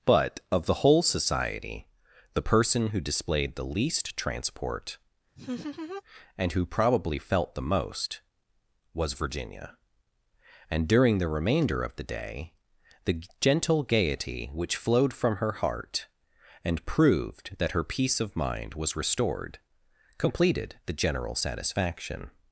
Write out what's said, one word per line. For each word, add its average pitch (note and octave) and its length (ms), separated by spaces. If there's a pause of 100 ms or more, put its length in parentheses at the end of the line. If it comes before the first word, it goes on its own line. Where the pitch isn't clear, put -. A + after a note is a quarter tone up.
But D2+ 340 (120)
of F2+ 140
the F2 100
whole D3+ 260
society, A1+ 840 (460)
the - 80
person A2+ 460
who G#2 140
displayed D2 540
the C2 100
least G2 520
transport, - 800 (1400)
and - 160
who F2+ 140
probably F#2 520
felt - 360
the C2+ 80
most, C#2 580 (720)
was D#2+ 220
Virginia; B1+ 640 (920)
and D#2+ 160
during A2+ 300
the F2 120
remainder D#2+ 540
of - 140
the C2 60
day, A#1 500 (540)
the E2+ 180 (160)
gentle D3+ 440
gaiety C2+ 680
which E2 240
flowed B2 380
from A2 220
her G#2+ 180
heart, - 540 (580)
and E2+ 200
proved E2+ 720
that E2+ 140
her E2 140
peace - 340
of A2 160
mind A#1+ 400
was D2+ 220
restored, D2+ 640 (580)
completed - 680
the E2 60
general C2 420
satisfaction. A#1+ 960 (200)